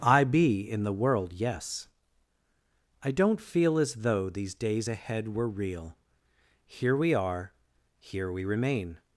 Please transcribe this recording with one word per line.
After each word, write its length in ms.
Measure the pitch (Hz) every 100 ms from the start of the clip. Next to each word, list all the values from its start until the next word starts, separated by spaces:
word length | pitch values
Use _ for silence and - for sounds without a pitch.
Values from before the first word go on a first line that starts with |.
"I 220 | 120 139
be 380 | 131 151 165 98 101
in 140 | 107
the 100 | 104
world 400 | 98 127 117 90
yes." 540 | 90 117 87 - - - _ _ _ _ _ _ _ _ _ _ _
"I 80 | 135
don't 280 | 135 196 214
feel 380 | - 175 170 160
as 180 | 143
though 340 | 123 117 104 95
these 260 | 95 98
days 340 | - 113 110 110
ahead 480 | 110 - 110 110
were 140 | 107 117
real. 480 | 98 95 90 82 - _ _ _ _ _ _ _
Here 300 | - 123 135
we 180 | 165
are, 400 | 131 92 90 95 _ _ _ _ _
here 320 | - 98 92
we 120 | 92
remain." 540 | 95 107 131 131 87 85 _